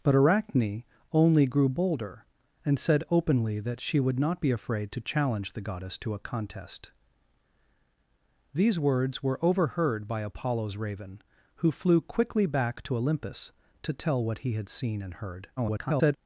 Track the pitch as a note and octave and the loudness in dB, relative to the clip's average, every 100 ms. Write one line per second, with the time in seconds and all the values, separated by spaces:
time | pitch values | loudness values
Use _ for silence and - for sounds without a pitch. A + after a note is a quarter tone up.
0 | - C3+ C#3 G#3 - C3 G#2+ G#2+ - _ | 6 6 6 4 2 0 0 -4 -12 _
1 | _ D#3 E3 D#3 C3+ C#3 C3+ C3 F#3 C#3+ | _ 4 6 6 4 4 2 2 -2 -2
2 | G2+ A2+ _ _ _ _ D3+ C#3+ - D3+ | -6 -12 _ _ _ _ 0 0 4 2
3 | - E3+ E3 C3 A2 G#2 G#2+ A#2+ - D3 | 4 0 4 2 0 -2 -4 -6 -2 0
4 | B2+ B2+ D3 F3 D3 A#2+ - A2 G#2 - | 2 0 -2 0 0 -2 -2 -4 -4 -8
5 | - D3+ C#3+ G#2+ G2 - G2+ F#2 F#2 - | -4 -2 0 -2 -4 -8 -8 -8 -10 -8
6 | A2 G#2 - A#2 G#2+ G2+ F2+ - - _ | -6 -6 -6 -8 -6 -10 -14 -18 -20 _
7 | _ _ _ _ _ _ _ _ _ _ | _ _ _ _ _ _ _ _ _ _
8 | _ _ _ _ _ C#3+ A3 F3 C#3+ B2+ | _ _ _ _ _ 0 2 2 2 2
9 | C3+ C3 C3 C3 E3+ F#3 D3+ - D#3+ A2 | 0 -2 -4 0 2 2 0 0 -2 -2
10 | G#2 A2+ G#2+ - C3 A#2 G#2+ G2+ G#2+ G2+ | -4 -6 -6 -6 -4 -2 -4 -4 -6 -8
11 | F#2+ G2 _ _ _ _ E3+ - F3+ E3+ | -12 -16 _ _ _ _ -2 0 2 2
12 | - - A#3 A3 F#3+ C#3 A#2+ - - A#2+ | 2 -2 0 0 0 0 -2 -4 -4 -2
13 | B2+ D#3 G2 - - _ _ _ - C#3 | 0 -2 -4 -10 -14 _ _ _ -8 -4
14 | E3 C3 A2+ A2 B2 A2 G#2 - A#2+ G#2+ | -2 0 -2 -2 -4 -4 -6 -6 -4 -4
15 | F#2+ F2 G2+ F2+ F#2 - A2+ G#2+ - C#3+ | -6 -8 -10 -10 -12 -4 -2 -2 -2 2
16 | D3+ C#3+ | 2 2